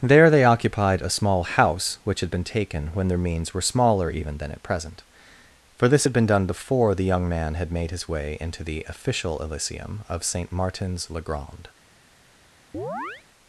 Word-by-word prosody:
There 155 +5 +10
they 150 -3 +7
occupied 105 -5 +3
a - - -3
small 95 -4 +2
house - - +2
which - - -2
had 90 - -4
been 90 0 -3
taken 90 -9 -4
when 95 +4 -2
their 90 -1 0
means 85 -2 -3
were 95 - -4
smaller 105 -4 +3
even 75 -2 -7
than 75 -1 -8
at - - -14
present; - - -6 0.7
for 125 - +5
this 145 +2 +5
had 145 - +2
been 115 -2 +4
done 100 -3 +3
before 115 -5 +1
the 95 - -3
young 90 -1 +1
man 80 -2 -3
had 85 -1 -5
made 85 -1 -4
his 90 -1 -7
way 75 -2 -5
into 80 0 -9
the 80 0 -7
official - - -4
elysium 105 0 -7
of 85 0 -6
Saint 90 0 -3
Martin's 90 -2 -4
le 85 0 -7
Grand. 75 -3 -10
90 Hz, 180 wpm, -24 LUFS, 80-105 Hz, 0.7 s, There